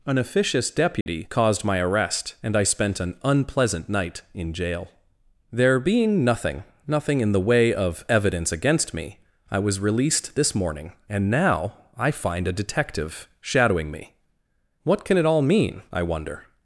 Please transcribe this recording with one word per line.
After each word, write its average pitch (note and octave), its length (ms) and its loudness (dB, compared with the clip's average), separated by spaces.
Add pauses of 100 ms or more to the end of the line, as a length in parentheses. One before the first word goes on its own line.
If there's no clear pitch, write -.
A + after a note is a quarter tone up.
An C3+ 120 0
officious C3 540 0
deputy F2+ 540 -2
caused A2 380 2
my G2+ 140 0
arrest F2+ 640 -2
and G#2+ 140 -2
I G#2 80 4
spent G2+ 360 0
an F2+ 240 -4
unpleasant C3 640 0
night F#2+ 360 -4 (100)
in E2 180 -4
jail. F2 360 -4 (640)
There B2+ 280 4
being G#3 440 2
nothing G2 400 0 (240)
nothing D3 340 0
in G#2+ 100 2
the G2 80 4
way A#2 340 4
of F#2 360 -2
evidence F#2+ 420 2
against C3+ 420 0
me - 260 -8 (320)
I G2+ 80 -2
was G2 220 0
released A#2 540 0
this D3 200 0
morning, D#2+ 380 -2 (160)
and G2+ 200 0
now A2 480 0 (180)
I B2+ 140 0
find F2+ 380 -2
a F2+ 60 0
detective F#2 760 -6 (140)
shadowing F#2 500 2
me. - 240 -14 (680)
What F#3 220 0
can F#3+ 120 2
it E3 80 2
all D#3+ 180 2
mean, D3 400 0 (100)
I F2+ 80 -2
wonder? D#2+ 460 -4 (180)